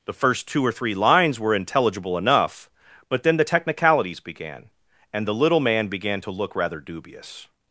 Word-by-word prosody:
The -, -, -8 dB
first -, -, 0 dB
two 145 Hz, -4 st, -1 dB
or 120 Hz, -, +1 dB
three 115 Hz, -2 st, -5 dB
lines 145 Hz, -, +4 dB
were 110 Hz, 0 st, 0 dB
intelligible 95 Hz, -1 st, -1 dB
enough; 85 Hz, -, +1 dB, 0.4 s
but 130 Hz, -1 st, -2 dB
then 160 Hz, +4 st, +3 dB
the 155 Hz, -, +3 dB
technicalities 160 Hz, -, +1 dB
began, -, -, -14 dB, 0.4 s
and 105 Hz, 0 st, -4 dB
the 105 Hz, -, -2 dB
little 160 Hz, +6 st, +3 dB
man 110 Hz, -6 st, 0 dB
began 100 Hz, 0 st, -4 dB
to 100 Hz, +2 st, -10 dB
look 95 Hz, -, -7 dB
rather 85 Hz, 0 st, -3 dB
dubious. 80 Hz, +3 st, -16 dB
110 Hz, 180 wpm, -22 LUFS, 95-150 Hz, 0.4 s, lines